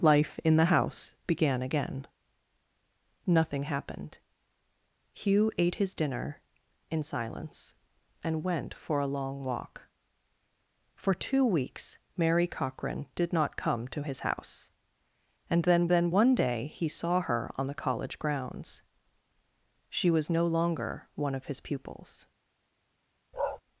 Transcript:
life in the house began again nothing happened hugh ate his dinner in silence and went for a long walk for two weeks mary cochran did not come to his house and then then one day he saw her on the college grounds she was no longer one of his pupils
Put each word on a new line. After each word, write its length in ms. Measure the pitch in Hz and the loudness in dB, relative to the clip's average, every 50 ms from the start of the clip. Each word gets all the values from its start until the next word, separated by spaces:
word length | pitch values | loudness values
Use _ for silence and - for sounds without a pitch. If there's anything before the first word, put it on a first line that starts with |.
| 190 | 8
life 360 | 156 151 147 151 - - - - | 8 6 6 4 2 -4 0 4
in 120 | 160 160 | 4 6
the 180 | 156 160 160 | 6 6 6
house 440 | 165 139 113 139 - - - - - _ _ | 4 4 2 0 -4 -8 -8 -10 -12 _ _
began 340 | - 165 - 165 143 131 123 | -4 0 2 2 2 2 0
again 460 | 127 131 147 147 127 - - 135 135 - _ _ _ _ _ _ _ _ _ _ _ _ _ _ _ _ _ _ _ _ _ _ _ | -2 -2 -2 -2 -2 -2 -6 -8 -8 -10 _ _ _ _ _ _ _ _ _ _ _ _ _ _ _ _ _ _ _ _ _ _ _
nothing 360 | 185 170 165 160 - - 139 143 | 4 4 4 4 2 -2 -4 -4
happened 560 | 147 147 139 - - - - - 151 - - _ _ _ _ _ _ _ _ _ _ _ _ _ _ _ _ _ _ _ | -2 -4 -4 -4 -6 -10 -10 -10 -12 -14 -18 _ _ _ _ _ _ _ _ _ _ _ _ _ _ _ _ _ _ _
hugh 380 | - - 202 196 208 214 220 - | -4 0 2 4 4 4 2 2
ate 180 | - 175 175 - | 2 0 0 2
his 180 | - 202 190 - | 0 -2 -2 0
dinner 480 | - 156 143 127 120 123 143 147 - _ _ _ _ _ _ _ _ _ _ | -2 -2 -2 -2 -4 -4 -6 -8 -10 _ _ _ _ _ _ _ _ _ _
in 140 | 160 160 147 | -4 -4 -2
silence 720 | - - 127 117 113 - - 160 151 - - - - - _ _ _ _ _ _ _ _ _ - | -2 -4 -4 -4 -4 -6 -8 -10 -10 -10 -12 -14 -14 -16 _ _ _ _ _ _ _ _ _ -4
and 220 | 165 160 156 156 | -2 -2 -2 -2
went 280 | 185 175 139 117 - - | -2 -2 -2 -4 -6 -12
for 280 | - - - 156 143 | -14 -4 -2 -2 0
a 120 | 143 139 139 | 0 -2 -2
long 300 | 139 135 135 139 139 135 | -2 -4 -4 -6 -6 -4
walk 460 | 131 123 - - - _ - - _ _ _ _ _ _ _ _ _ _ _ _ _ _ _ _ _ _ _ _ _ _ | -4 -4 -4 -6 -10 _ -20 -20 _ _ _ _ _ _ _ _ _ _ _ _ _ _ _ _ _ _ _ _ _ _
for 180 | - - 196 185 | -4 0 0 0
two 320 | - - - - 269 269 | 0 -2 0 2 2 4
weeks 540 | 240 190 151 127 - _ - - - - - _ _ _ | 4 2 2 0 -2 _ -12 -12 -12 -12 -16 _ _ _
mary 300 | - 165 165 165 170 175 | 0 2 2 4 2 2
cochran 600 | 175 - - 143 131 - - - 127 120 127 139 _ _ | 0 -2 -4 -4 -4 -4 -6 -6 -4 -4 -6 -8 _ _
did 160 | - 175 170 - | -2 -2 0 2
not 240 | 165 151 - - | 0 0 0 -2
come 320 | - - 165 131 113 117 127 | -4 -2 -2 -2 -2 -4 -6
to 140 | - 151 143 | -6 -6 -4
his 180 | 147 135 - | -4 -6 -2
house 500 | - 107 - - - - - - - - _ _ _ _ _ _ _ _ _ _ _ _ _ _ _ _ | -2 -2 -2 -2 -4 -8 -8 -8 -10 -14 _ _ _ _ _ _ _ _ _ _ _ _ _ _ _ _
and 140 | 160 175 160 | 2 2 4
then 240 | 180 175 170 175 170 | 4 4 4 4 4
then 240 | 180 170 175 175 | 4 4 4 4
one 240 | 165 196 233 262 262 | 4 4 4 4 4
day 360 | 226 139 123 123 113 120 151 | 4 2 0 0 -2 -4 -6
he 180 | - - 170 151 | -4 -4 -2 -2
saw 320 | - - - 170 175 180 | -2 -2 -2 0 0 0
her 300 | 175 - 120 117 113 - - | 0 0 -2 -2 -2 -4 -4
on 120 | - 139 | -4 -4
the 140 | 135 143 - | -4 -4 -4
college 380 | - 139 123 110 117 139 - - | -2 -2 -2 -2 -4 -6 -8 -4
grounds 640 | - 151 147 135 127 - - - 160 - - - _ _ _ _ _ _ _ _ _ _ _ _ _ _ _ _ _ _ _ _ _ _ | -2 -2 -2 -2 -4 -6 -8 -8 -8 -6 -8 -8 _ _ _ _ _ _ _ _ _ _ _ _ _ _ _ _ _ _ _ _ _ _
she 220 | - - - 175 | -6 0 2 4
was 180 | 165 160 151 - | 4 2 2 2
no 160 | 165 165 170 | 2 2 2
longer 640 | 170 165 165 170 170 170 - 113 - 71 151 - _ _ | 2 2 2 2 0 0 -2 -4 -6 -6 -8 -12 _ _
one 200 | - 147 139 135 | -4 -4 -2 -2
of 120 | 131 - | -4 -6
his 140 | - 135 - | -6 -8 -8
pupils 680 | _ - - - _ - - - - - - - - _ _ _ _ _ _ _ _ _ _ _ _ _ _ _ _ _ _ _ _ _ - 508 - - - - _ _ _ _ | _ -6 -6 -6 _ -12 -14 -14 -12 -12 -12 -12 -12 _ _ _ _ _ _ _ _ _ _ _ _ _ _ _ _ _ _ _ _ _ -6 -4 -4 -4 -4 -8 _ _ _ _